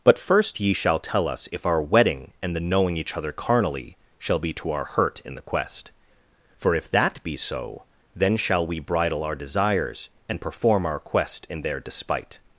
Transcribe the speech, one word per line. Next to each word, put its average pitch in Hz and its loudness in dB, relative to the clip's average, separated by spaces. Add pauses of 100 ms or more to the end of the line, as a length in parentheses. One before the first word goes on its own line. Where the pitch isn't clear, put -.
But - 8
first - 2
ye 101 2
shall 82 2
tell 90 0
us 65 -4
if 87 -8
our 85 2
wedding 76 2 (100)
and 87 -2
the 82 0
knowing 90 2
each - -6
other 76 -4
carnally 73 -2 (200)
shall 87 0
be 80 -2
to - -4
our 71 -2
hurt - 0
in 67 -10
the - -14
Quest; - -6 (680)
for 87 2
if 80 -2
that 127 2
be 78 -6
so, 58 -8 (320)
then 98 4
shall 90 0
we 82 -4
bridle 82 0
our 78 -4
desires 76 -2 (180)
and - -6
perform 98 2
our 76 -2
Quest - -2
in 80 -6
their 73 -4
despite." - -4 (180)